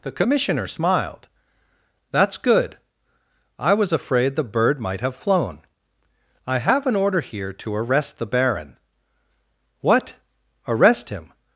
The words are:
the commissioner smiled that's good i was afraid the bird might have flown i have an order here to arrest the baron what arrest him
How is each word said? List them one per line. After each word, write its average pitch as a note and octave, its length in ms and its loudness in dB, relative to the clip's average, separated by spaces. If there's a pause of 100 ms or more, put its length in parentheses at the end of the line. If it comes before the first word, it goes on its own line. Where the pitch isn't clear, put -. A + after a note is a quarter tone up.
the C#3 100 -8
commissioner F#3 560 0
smiled D#3+ 600 -2 (840)
that's F3+ 260 0
good F3 400 0 (800)
i C#3+ 140 2
was G3+ 200 0
afraid C3+ 420 0
the D3 80 -2
bird A#2 360 0
might F#2+ 220 -4
have C3 140 -4
flown C3+ 460 -2 (840)
i C3 100 -2
have A3+ 300 0
an A#3 80 0
order F#3+ 260 0
here G2 320 -8
to G#2 220 -8
arrest B2 420 0
the - 80 -6
baron G#2 520 -2 (1040)
what G3 340 2 (520)
arrest E3 420 4
him E2 240 -10 (220)